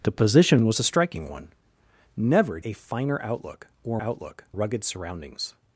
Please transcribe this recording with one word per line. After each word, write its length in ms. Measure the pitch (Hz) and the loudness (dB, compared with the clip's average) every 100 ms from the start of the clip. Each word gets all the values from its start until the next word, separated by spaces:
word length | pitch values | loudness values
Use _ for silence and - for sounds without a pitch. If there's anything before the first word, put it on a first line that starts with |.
The 80 | - | -2
position 540 | - 110 131 175 131 | 2 6 8 8 6
was 140 | 113 - | 4 2
a 40 | |
striking 460 | 127 170 175 165 76 | 0 0 0 -4 -10
one. 240 | 71 - _ _ _ _ _ _ - | -12 -16 _ _ _ _ _ _ -2
Never 420 | 113 180 160 82 | 2 2 2 -4
a 80 | 113 | -8
finer 500 | 101 - 117 139 143 | -10 -8 -4 -2 -4
outlook 460 | 107 120 - - - _ | -4 -8 -8 -16 -20 _
or 160 | 117 113 | -6 -4
outlook 460 | 107 - 73 - _ | -4 -6 -10 -16 _
rugged 340 | 92 107 113 | -6 -4 -2
surroundings. 680 | - 92 87 87 71 67 - _ _ | -6 -8 -10 -10 -12 -10 -12 _ _